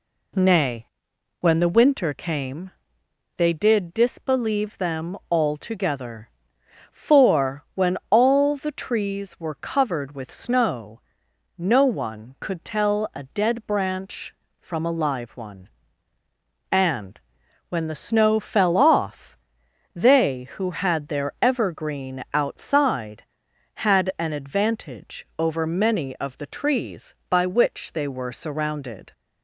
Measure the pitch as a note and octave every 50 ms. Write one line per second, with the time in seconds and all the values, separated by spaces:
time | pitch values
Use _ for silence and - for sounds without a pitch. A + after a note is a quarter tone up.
0 | _ _ _ _ _ _ _ F#3+ F#3 F#3 F3+ E3 D3 B2+ A#2+ A#2 - _ _ _
1 | _ _ _ _ _ _ _ _ - E3+ D#3+ E3 F3 F3 F3 A3+ A#3+ C#4+ C4+ -
2 | F#3+ D3+ C#3 - - F3 D#3+ D3 C3+ C3 C3 D#3 F#3 F#3 _ _ _ _ _ _
3 | _ _ _ _ _ _ _ - E3+ E3+ E3 D#3 - G#3+ A3 G#3 F3+ E3 _ A3
4 | A#3 B3 - - _ - C4 B3+ A#3 A3 G#3+ G#3 G#3 G#3 - _ F#3 E3+ D#3+ D#3+
5 | D#3+ E3+ F#3 - _ _ F3 E3 D#3 D3 D3+ D3 - - A3+ F3+ G3 E3 C#3+ C3
6 | B2+ A#2+ A#2 A2 A2 _ _ _ _ _ _ _ _ _ _ - - _ _ -
7 | - - D4+ C#4+ C4 A3 E3+ C#3+ C3+ C3 C3+ C#3+ _ _ _ G3 F#3 F3+ F#3 -
8 | _ _ - A#3 B3+ C4 C4+ C#4+ C#4+ C#4+ D4 C#4 - D4+ - - - - A#3+ A3
9 | G3+ G3+ G3 G3 G3+ - - _ E3+ D#3 D3 _ - - - C#4+ C4+ A3 F#3 D3
10 | C#3 C3+ C#3+ C#3 C3 - - - - - A#3+ B3+ A#3+ F#3+ C3+ A#2+ G#2 G#2 A2 -
11 | _ _ _ _ _ _ _ _ _ _ _ - E3+ F#3+ A3+ C4 C#4+ C4+ G3+ D3
12 | B2 A2 A2 G#2+ A2 B2 C3+ _ - - F#3+ E3+ _ - - G#3+ G#3 G#3 G#3 G#3
13 | G#3+ - _ - C3+ - _ G3+ G#3 A3+ A#3+ A3+ _ - G#3 G3+ F#3+ F#3 F#3 F#3
14 | F#3+ G3 - - - - _ _ _ _ _ _ _ - F3 D#3+ D#3+ E3+ E3+ E3
15 | D#3 D3 C#3 B2 A#2+ - - B2+ A2+ G#2+ G2+ F#2+ F#2 - _ _ _ _ _ _
16 | _ _ _ _ _ _ _ _ _ _ _ _ _ _ - F#3+ F#3+ E3+ C#3 A2+
17 | G2+ F2+ - - _ _ _ _ _ _ _ _ _ _ F3+ E3+ D#3+ D#3 D#3 -
18 | - - A3+ A3 G#3+ G#3+ G#3+ A3 - - - G#3+ F#3 F3 E3+ F#3 B3+ D#4+ C#4+ D3+
19 | G2+ F#2+ - - - - _ _ _ _ _ _ _ _ _ _ _ _ _ F3
20 | F3 B3 C#4 C#4 G#3 D3 C3 B2+ B2 A#2+ - - F#3+ F3+ D#3+ - - F#3 E3+ D#3
21 | D3 D3+ D3+ C#3+ C#3 C#3+ _ _ - B3 B3+ - A3 F#3 D#3+ - D#3 D3+ D3 C#3+
22 | C3+ C3 C3 C3 - _ - D3+ D3 - - - - - - C#4+ D4 B3 E3 B2
23 | A2 G#2+ G#2 - _ _ _ _ _ _ _ _ _ _ _ - - G#3+ G3 F#3+
24 | F3+ F#3 - - E3+ D#3+ D#3 D3 C#3 C#3 - G3 G#3 A3 A3+ - - - - -
25 | - _ - - - _ _ - E3 E3 D3+ E3 D#3+ D#3+ E3 F#3 G#3 A3+ A3+ F#3
26 | C#3 C3+ B2+ - C3+ C#3 - _ F#3+ _ - - - D4 D4 A3+ C3+ G#2 F2 -
27 | - - _ _ _ _ F3+ F3+ F3+ F#3 F#3 A#3 A#3 - _ - - - _ E3
28 | D3 C#3+ C3 B2+ B2+ B2 A#2+ - - D#3+ C#3 D3+ D3+ D3+ D3+ D3 C3+ C3 G#2+ -
29 | - - _ _ _ _ _ _